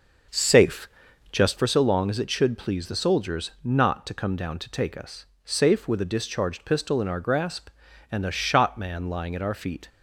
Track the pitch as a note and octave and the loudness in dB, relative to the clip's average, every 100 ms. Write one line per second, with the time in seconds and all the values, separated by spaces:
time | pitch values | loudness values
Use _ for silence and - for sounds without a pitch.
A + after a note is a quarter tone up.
0 | _ _ _ - - B2+ F2 - - _ | _ _ _ -4 6 8 8 0 -16 _
1 | - _ _ - F#2+ - B2+ D3 B2+ F#2+ | -20 _ _ 0 0 2 0 2 4 2
2 | F#2+ G#2 - - C3+ A#2 - F#2 E2+ F#2 | 2 -2 -4 0 0 0 -4 -4 -4 -2
3 | E3+ F3+ F#2+ E2 - - B2 C3+ A#2 - | 0 0 0 -6 -6 -10 -2 2 2 0
4 | - - G2+ F#2 E2+ E2 - - F2+ - | -8 -6 -4 -4 -6 -8 -8 -4 -4 -6
5 | - - - _ - - D3 G#3+ - G#2+ | -14 -18 -20 _ -8 2 4 2 0 -2
6 | F#2 A2 - - F2+ F2 - - - C#3 | 0 -2 -4 -2 -2 -4 -2 -2 0 -2
7 | G2 F2 F2 C#3 F3 - - _ - - | 0 -4 -2 -2 -2 -8 -16 _ -20 -20
8 | _ G#2+ F#2 - - C3+ B2+ - F#2 F2 | _ -4 -4 -4 2 4 4 0 -8 -6
9 | F2+ F2 E2+ F2 G2 G#2 F#2+ D#2+ - _ | -4 -4 -4 -4 -4 -4 -8 -8 -12 _